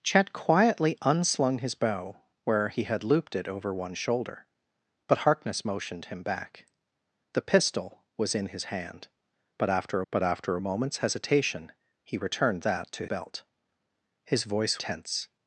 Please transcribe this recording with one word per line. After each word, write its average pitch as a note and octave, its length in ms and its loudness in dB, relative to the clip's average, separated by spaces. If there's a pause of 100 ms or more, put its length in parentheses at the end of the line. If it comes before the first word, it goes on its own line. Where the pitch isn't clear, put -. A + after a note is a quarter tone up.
Chet - 300 4
quietly E3 680 4
unslung C#3 580 2
his A#2+ 160 -4
bow G2+ 420 -2 (260)
where G#2 260 2
he A2+ 140 -2
had G#2+ 200 -2
looped C#3+ 320 2
it F2+ 120 -2
over G2 260 -4
one F#2 200 -4
shoulder, - 540 -2 (600)
but - 120 4
Harkness - 440 2
motioned F#2+ 420 -4
him F2+ 180 -10
back. F#2 420 -6 (680)
The - 80 2
pistol - 600 0 (140)
was G#2+ 180 -2
in G2 120 0
his F#2 180 -8
hand, - 420 -8 (500)
but G#2 120 0
after F#2+ 400 0
but G2 120 0
after F2+ 340 0
a F2+ 40 -2
moment's G2+ 380 -2
hesitation A#2 760 0 (320)
he A2+ 140 -6
returned G2 440 0
that F2+ 300 -2
to - 140 -8
belt. - 380 -8 (840)
His - 200 0
voice G#2+ 340 0
tense. - 520 -8 (180)